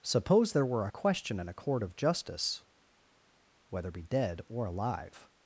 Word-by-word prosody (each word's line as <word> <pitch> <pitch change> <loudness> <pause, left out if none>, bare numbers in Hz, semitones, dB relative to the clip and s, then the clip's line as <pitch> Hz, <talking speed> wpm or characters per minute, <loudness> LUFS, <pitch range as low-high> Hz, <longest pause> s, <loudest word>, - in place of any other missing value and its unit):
Suppose 215 +4 +5
there 140 -5 +5
were 120 -5 0
a - - -4
question 120 - 0
in 85 - -8
a - - -9
court 130 +2 -2
of 90 -2 -7
justice, 160 +4 +1 1.1
whether 90 0 -5
be 90 0 -11
dead 105 -1 -1
or 120 0 -3
alive. 105 +7 -5
115 Hz, 165 wpm, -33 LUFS, 90-140 Hz, 1.1 s, Suppose